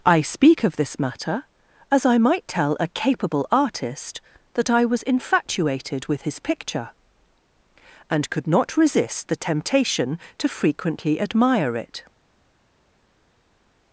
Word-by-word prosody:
"I 170 Hz, -3 st, +7 dB
speak 285 Hz, -, +5 dB
of 170 Hz, -8 st, +1 dB
this 150 Hz, -2 st, -3 dB
matter 145 Hz, -, -4 dB, 0.5 s
as 275 Hz, -1 st, +4 dB
I 240 Hz, -2 st, +5 dB
might 285 Hz, +11 st, +3 dB
tell 145 Hz, +1 st, 0 dB
a 170 Hz, -, 0 dB
capable 175 Hz, -, -1 dB
artist 215 Hz, -, -1 dB, 0.3 s
that 240 Hz, +1 st, -1 dB
I 235 Hz, 0 st, +5 dB
was 240 Hz, 0 st, -1 dB
infatuated 170 Hz, -, -1 dB
with 145 Hz, -3 st, -3 dB
his 150 Hz, -3 st, -5 dB
picture, 325 Hz, 0 st, -5 dB, 1.2 s
and 150 Hz, -3 st, -1 dB
could 155 Hz, -1 st, -5 dB
not 180 Hz, -, +1 dB
resist 315 Hz, -3 st, +2 dB
the 165 Hz, -, -1 dB
temptation 160 Hz, -, 0 dB, 0.2 s
to 290 Hz, -, 0 dB
frequently 155 Hz, -, -1 dB
admire 225 Hz, -, +2 dB
it. 115 Hz, -, -9 dB
180 Hz, 125 wpm, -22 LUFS, -, 1.2 s, I